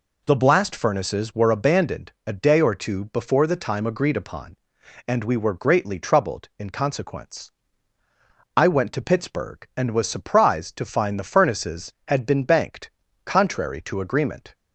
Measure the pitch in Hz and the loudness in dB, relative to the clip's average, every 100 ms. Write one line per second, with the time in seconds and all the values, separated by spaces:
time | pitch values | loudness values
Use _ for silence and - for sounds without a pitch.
0 | _ _ - 135 131 160 202 - 113 98 | _ _ 0 4 6 4 2 -4 -2 -2
1 | 92 101 110 110 113 107 143 180 151 - | -4 -4 -4 2 2 4 2 2 0 -6
2 | - _ - 98 147 156 143 98 - 98 | -10 _ -10 0 4 4 4 0 -4 -6
3 | 104 120 - 135 156 175 - 104 113 113 | -4 -6 0 0 2 -2 -4 -4 -4 -2
4 | 147 117 - 78 76 - _ _ - - | -2 -2 -6 -14 -14 -20 _ _ -20 -14
5 | - 123 107 123 107 92 131 180 101 92 | -4 -4 0 0 0 0 2 2 0 -8
6 | - 151 95 60 - _ 101 - 139 - | 2 2 2 -10 -14 _ -10 -4 -4 -4
7 | - 131 - - - _ _ _ _ _ | -10 -12 -14 -18 -18 _ _ _ _ _
8 | _ _ _ _ _ - 170 147 110 - | _ _ _ _ _ 2 4 2 -2 -6
9 | - 180 - - - - - - 127 110 | 0 0 0 -8 -8 -12 -12 -6 -2 0
10 | 107 101 - 214 185 82 - - 120 - | -2 -8 2 4 4 2 -8 -10 -6 -2
11 | 104 101 95 117 147 104 90 82 - _ | -2 -4 2 4 4 0 -6 -8 -12 _
12 | - 139 113 139 131 160 101 - - _ | -2 -2 0 -2 2 0 0 -10 -20 _
13 | _ _ - 185 196 - 76 69 - 98 | _ _ 0 2 2 -2 -6 -8 -8 -6
14 | 92 139 135 - - _ _ | -2 -2 -2 -6 -16 _ _